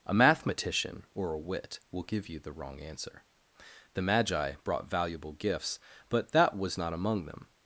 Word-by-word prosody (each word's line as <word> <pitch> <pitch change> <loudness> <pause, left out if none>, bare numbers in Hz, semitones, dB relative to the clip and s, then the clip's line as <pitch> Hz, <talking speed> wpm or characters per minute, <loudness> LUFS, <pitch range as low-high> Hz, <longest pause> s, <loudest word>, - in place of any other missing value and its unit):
A - - -3
mathematician - - +5
or - - -3
a 80 - -4
wit 90 +5 -6
will 90 -1 -5
give 105 +3 -4
you 80 -1 -9
the 75 - -11
wrong 70 +1 -11
answer. 75 0 -10 0.7
The - - -2
magi 105 +4 +3
brought - - -2
valuable 85 -3 -2
gifts, 75 - -2 0.3
but 120 -1 +1
that 160 -8 +7
was 95 -2 -2
not 85 -2 -2
among 95 +2 -1
them. 75 - -14
85 Hz, 175 wpm, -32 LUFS, 80-100 Hz, 0.7 s, that